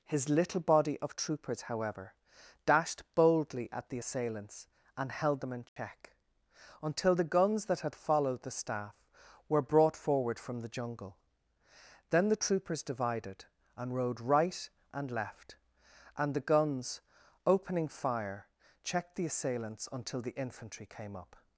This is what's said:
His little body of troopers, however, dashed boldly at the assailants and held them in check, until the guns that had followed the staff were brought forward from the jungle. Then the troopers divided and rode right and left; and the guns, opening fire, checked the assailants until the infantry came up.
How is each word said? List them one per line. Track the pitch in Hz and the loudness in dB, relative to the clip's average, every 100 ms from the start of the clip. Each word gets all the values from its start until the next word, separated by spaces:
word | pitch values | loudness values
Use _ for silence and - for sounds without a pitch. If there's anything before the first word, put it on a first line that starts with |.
His | - 151 139 | -2 -2 2
little | 147 180 185 | 2 2 0
body | 170 156 151 139 | 4 4 4 -4
of | 147 | -6
troopers, | - - 151 - 120 | -6 -4 -4 -4 -6
however, | - 113 110 101 95 _ _ - - _ | -4 -4 -4 -6 -14 _ _ -20 -20 _
dashed | - 147 165 - - | 4 4 4 -10 -2
boldly | - 165 165 147 127 117 | 6 6 6 0 -6 -6
at | 117 - | -8 -8
the | 123 | -8
assailants | - 131 120 107 104 - - _ _ - | -6 -4 -4 -6 -10 -18 -20 _ _ -8
and | 135 | -8
held | - 156 139 | 0 0 0
them | 131 | -4
in | 123 | -8
check, | 120 - 110 - - _ _ _ _ - - - | -12 -12 -12 -12 -20 _ _ _ _ -20 -20 -8
until | 156 151 190 | -6 0 4
the | 175 160 | 4 4
guns | 175 196 214 | 4 4 2
that | 202 175 | -2 -2
had | 156 | -2
followed | - - 151 139 123 | -6 0 2 2 -2
the | 131 | -6
staff | - - 107 104 - _ - - - _ | -8 -6 -6 -8 -16 _ -20 -20 -20 _
were | 151 | 0
brought | 131 151 156 - | 4 6 6 4
forward | - 139 120 113 | 0 0 0 -4
from | - 123 | -6 -8
the | 113 | -6
jungle. | - 120 113 95 - _ _ _ _ _ - - - _ | -6 -8 -8 -14 -16 _ _ _ _ _ -20 -20 -20 _
Then | 165 208 | 2 4
the | 214 | 0
troopers | - 190 - 160 | 2 0 0 -8
divided | - 123 120 117 101 95 - _ _ - | -6 -2 0 -2 -6 -14 -20 _ _ -10
and | 127 | -6
rode | 127 123 117 | -2 -2 -4
right | 117 143 175 - - _ _ | 4 4 4 -2 -14 _ _
and | 143 139 | -8 -4
left; | 120 101 - - - _ _ _ - - - | -4 -6 -10 -20 -20 _ _ _ -20 -16 -2
and | 147 | -2
the | 139 - | -2 4
guns, | 151 156 131 127 - _ _ _ _ | 4 4 -2 -6 -12 _ _ _ _
opening | - 190 - 180 156 | 2 2 2 -2 -2
fire, | - 135 117 104 101 - _ _ _ | -2 -2 -2 -4 -8 -14 _ _ _
checked | - 180 - - | -4 -4 -4 -6
the | |
assailants | 165 - 139 120 110 110 - | -4 -2 -2 -2 -4 -10 -8
until | 127 - 131 | -8 -6 -6
the | 117 135 | -6 -6
infantry | 131 - 113 - | -8 -8 -14 -14
came | 101 - 104 98 | -16 -12 -12 -12
up. | - - _ | -14 -20 _